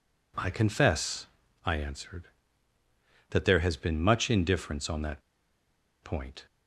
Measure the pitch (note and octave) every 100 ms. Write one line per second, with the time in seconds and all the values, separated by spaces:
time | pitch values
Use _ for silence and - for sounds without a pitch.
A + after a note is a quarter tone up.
0 | _ _ _ - F#2+ - G#2+ - C3+ D#2+
1 | - - - _ _ _ - D#2 C#2+ C#2
2 | - F2+ - _ _ _ _ _ _ _
3 | _ _ _ - - F2+ F2 D#2+ F2+ D#2
4 | F2+ A#2 - G#2+ E2+ F2+ - D2 - D#2
5 | D2+ D2 _ _ _ _ _ _ _ _
6 | - D#2+ C2+ - - _